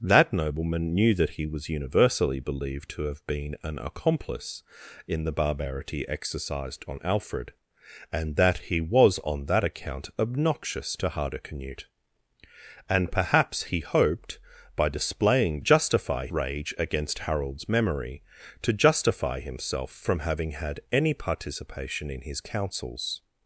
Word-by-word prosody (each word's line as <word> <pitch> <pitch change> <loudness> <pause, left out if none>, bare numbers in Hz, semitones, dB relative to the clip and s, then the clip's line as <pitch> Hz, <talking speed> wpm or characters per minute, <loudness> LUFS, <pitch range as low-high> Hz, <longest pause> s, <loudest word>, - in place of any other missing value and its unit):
That - - +8
nobleman 80 +2 -1
knew 110 +4 +6
that 85 -6 +2
he 75 - -5
was 75 0 -6
universally 70 -2 +3
believed 70 0 -6
to - - -6
have 75 0 -6
been 75 0 -4
an 75 -1 -6
accomplice 160 - -3 0.4
in 80 -2 -2
the 80 - -1
barbarity 75 -3 -3
exercised 70 -3 -5
on - - -8
Alfred, - - -2 0.6
and 80 -1 -3
that 90 0 +6
he 85 -1 -1
was 95 +3 +6
on 75 -2 -4
that - - +3
account - - -5
obnoxious 140 +8 -1
to - - -1
Hardicanute; 65 -3 -7 1.0
and 95 -2 +3
perhaps - - +3
he 90 -3 -2
hoped, 75 - +1 0.4
by - - +3
displaying 75 -4 +2
justify - - +4
rage 70 +2 -3
against 75 -1 -2
Harold's 70 0 -3
memory, 90 - 0 0.4
to 115 - +3
justify 105 - +4
himself 65 0 -5
from 85 - -2
having 80 0 -2
had 75 -1 -6
any 150 +4 +4
participation 75 - -5
in 65 -2 -8
his 70 +1 -6
counsels. 95 - -4
75 Hz, 130 wpm, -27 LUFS, 70-90 Hz, 1.0 s, That